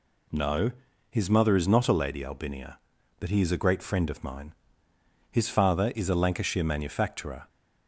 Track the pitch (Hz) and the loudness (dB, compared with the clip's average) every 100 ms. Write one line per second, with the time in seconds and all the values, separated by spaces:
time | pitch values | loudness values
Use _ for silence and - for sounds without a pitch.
0 | _ _ _ 76 71 76 110 123 _ _ | _ _ _ -2 0 0 -2 -4 _ _
1 | _ 117 95 107 110 98 87 113 117 90 | _ -4 2 4 6 4 4 2 4 0
2 | 69 69 67 67 73 69 67 - _ _ | 0 -4 -8 -8 -8 -8 -12 -18 _ _
3 | _ _ 85 101 87 87 92 92 - 98 | _ _ -2 0 0 2 2 0 -2 -2
4 | 78 73 67 67 73 - _ _ _ _ | -2 -4 -10 -12 -14 -20 _ _ _ _
5 | _ _ _ 120 - - 98 87 110 117 | _ _ _ -4 0 2 2 2 0 -2
6 | 92 87 90 90 101 95 80 76 73 - | 0 2 2 0 -4 -2 -2 -2 -4 -2
7 | 107 - 76 65 - _ _ _ | -4 -4 -10 -12 -16 _ _ _